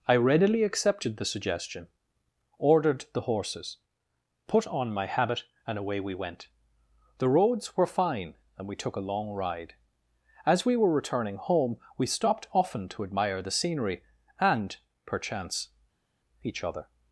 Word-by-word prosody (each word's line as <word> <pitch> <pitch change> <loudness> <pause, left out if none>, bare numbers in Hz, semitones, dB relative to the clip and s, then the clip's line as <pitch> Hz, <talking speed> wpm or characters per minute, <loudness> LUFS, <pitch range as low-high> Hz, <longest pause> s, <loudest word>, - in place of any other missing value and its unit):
I 125 - +8
readily 160 - +6
accepted 200 - +1
the - - -5
suggestion, - - -4 0.7
ordered 150 -1 +5
the - - -1
horses, - - -3 0.7
put 220 +1 +4
on 130 -8 -3
my 100 -1 -2
habit, 120 +2 0 0.2
and 115 -2 -3
away 100 0 -3
we 95 -1 -5
went. - - -8 0.7
The 130 - +3
roads 210 - +3
were 180 -1 +5
fine 165 - -1 0.2
and 95 - -10
we 100 - -7
took - - -5
a 95 0 -5
long 105 +1 -3
ride. 90 -5 -5 0.7
As 170 +4 +4
we 250 0 +4
were 210 -6 +5
returning 125 -8 -1
home 130 - +1 0.2
we 130 - +1
stopped 220 - +1
often 180 - 0
to 105 - -7
admire 100 0 -1
the 95 +1 -8
scenery 120 - 0 0.4
and, 100 -4 +3 0.3
perchance, - - -4 0.7
each - - -6
other. - - -6
125 Hz, 145 wpm, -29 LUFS, -, 0.7 s, I